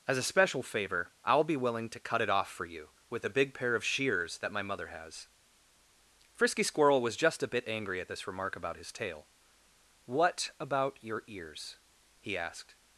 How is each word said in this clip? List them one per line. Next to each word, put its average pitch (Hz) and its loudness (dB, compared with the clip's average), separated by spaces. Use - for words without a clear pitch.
As 135 2
a 127 0
special 180 4
favor, 92 -2
I'll 139 6
be 156 2
willing 117 0
to 120 -12
cut 117 0
it 107 2
off 98 4
for - -8
you, 80 -12
with 117 -4
a 110 0
big 135 2
pair 120 0
of 107 0
shears 98 0
that 95 -4
my 101 -4
mother 95 -6
has." 80 -14
Frisky 233 2
Squirrel 143 6
was 117 0
just - 2
a 123 -4
bit 120 0
angry 104 -4
at 85 -8
this - -8
remark 95 -4
about 85 -6
his 85 -14
tail. 82 -8
"What 165 0
about 139 -2
your 110 -6
ears?" 85 -12
he 98 -4
asked. - -8